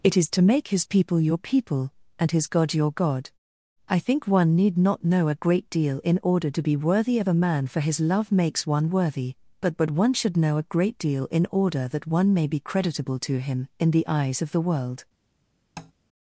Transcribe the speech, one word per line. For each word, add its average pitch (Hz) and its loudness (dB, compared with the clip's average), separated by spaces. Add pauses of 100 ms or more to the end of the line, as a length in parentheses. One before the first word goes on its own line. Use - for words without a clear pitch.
It 196 4
is 170 0
to 185 0
make 233 2
his 185 -2
people 175 0
your 160 0
people, 139 -2 (260)
and 165 0
his 160 0
God 165 0
your 151 0
God. 143 -4 (580)
I 185 0
think 269 -2
one 180 4
need 185 2
not 180 0
know 170 2
a 151 0
great 175 0
deal 147 -2
in 170 0
order 180 0
to 143 -4
be 147 0
worthy 208 0
of 190 0
a 180 2
man 165 0
for 156 -4
his 156 -2
love 185 0
makes 175 0
one 151 0
worthy; 147 -2 (260)
but 170 -2
but 156 0
one 214 2
should 180 -2
know 156 2
a 156 -2
great 185 -2
deal 139 -2
in 165 0
order 185 0
that 151 -6
one 185 2
may 165 2
be 147 -2
creditable 143 -4
to 131 -2
him 131 -4 (100)
in 165 2
the 160 2
eyes 143 -2
of 151 -4
the 170 0
world. 131 -4 (1200)